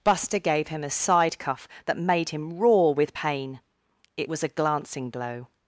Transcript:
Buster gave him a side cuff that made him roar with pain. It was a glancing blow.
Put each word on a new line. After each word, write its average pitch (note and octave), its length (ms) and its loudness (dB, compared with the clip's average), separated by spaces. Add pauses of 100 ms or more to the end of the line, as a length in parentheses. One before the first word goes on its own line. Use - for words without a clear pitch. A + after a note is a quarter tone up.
Buster G3 360 2
gave D#3 300 0
him D#3 140 -6
a C#3+ 60 -6
side E3+ 480 2
cuff - 300 -6 (180)
that D#3 120 -2
made E3+ 320 0
him D#3+ 280 -8
roar F#3+ 360 6
with D3 220 0
pain. C3+ 480 -6 (560)
It D#3 120 -6
was D#3 160 -4
a D#3+ 60 -2
glancing D3 640 -2
blow. A#2+ 380 -8 (200)